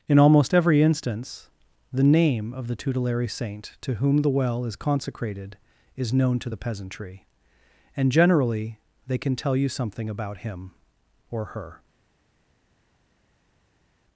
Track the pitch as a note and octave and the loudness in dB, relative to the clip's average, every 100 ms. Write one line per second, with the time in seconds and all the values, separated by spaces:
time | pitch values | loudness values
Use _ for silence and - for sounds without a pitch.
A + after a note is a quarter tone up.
0 | - C#3+ D3 D3+ C#3 F3+ E3+ D3 D#3 D#3 | 4 6 8 8 6 4 4 4 4 2
1 | B2 G#2+ C3 - - _ _ _ _ B2 | -2 -6 -10 -16 -20 _ _ _ _ 2
2 | C#3 D#3+ E3 A#2+ G#2+ C3 A#2 A#2+ C#3 B2+ | 4 6 4 0 -4 -8 -6 -4 -4 -2
3 | B2 A#2+ A#2+ - A2+ G#2 - - - G#2 | -2 -2 -4 -6 -8 -8 -14 -12 -8 -2
4 | C#3 C#3+ C#3+ C3+ B2+ A#2+ A#2+ G#2 D3 C#3+ | 2 2 2 0 -2 -2 -6 -6 -2 -2
5 | - - A2+ G2+ G2 - _ _ _ - | -4 -8 -8 -8 -12 -16 _ _ _ -8
6 | A#2+ C3 C3 B2 B2 A2+ A#2+ G#2 F#2+ - | -2 2 2 0 -4 -8 -8 -8 -10 -12
7 | G2 F#2+ _ _ _ _ _ _ _ - | -14 -16 _ _ _ _ _ _ _ -2
8 | C3+ C#3 F3 E3+ B2 A2 A2 A2 _ _ | 2 4 4 4 2 -2 -6 -12 _ _
9 | - B2+ C#3 B2+ C#3+ C3+ C#3 - A#2 - | -6 -4 -2 -2 -2 0 -2 -2 -6 -6
10 | A2 G#2 G#2 G#2 A#2+ F2+ F#2+ _ _ _ | -8 -6 -8 -8 -10 -10 -14 _ _ _
11 | _ _ _ A2+ G#2+ A2 E2 - _ _ | _ _ _ -8 -6 -10 -12 -16 _ _
12 | _ _ _ _ _ _ _ _ _ _ | _ _ _ _ _ _ _ _ _ _
13 | _ _ _ _ _ _ _ _ _ _ | _ _ _ _ _ _ _ _ _ _
14 | _ | _